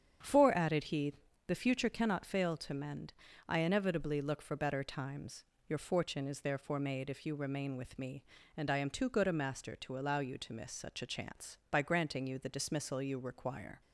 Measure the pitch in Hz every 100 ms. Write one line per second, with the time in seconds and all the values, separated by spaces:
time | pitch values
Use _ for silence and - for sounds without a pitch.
0 | _ _ - 285 277 175 160 151 - 156
1 | 143 - - _ - 175 240 254 233 -
2 | 226 185 - 196 180 160 - 143 147 143
3 | 156 - - - - 165 165 202 190 165
4 | 151 147 139 147 - 147 147 139 139 -
5 | 135 143 113 - _ _ _ 151 - 180
6 | 160 147 135 139 143 139 - 143 139 135
7 | 135 135 156 147 139 139 139 131 120 -
8 | 131 135 - - - - 151 139 139 -
9 | 262 226 190 160 135 131 - - - 131
10 | 139 143 131 135 - 113 117 - - -
11 | 123 - - - - - _ 151 143 170
12 | 156 131 131 131 131 135 - 151 - 135
13 | 139 135 127 - 127 - - - _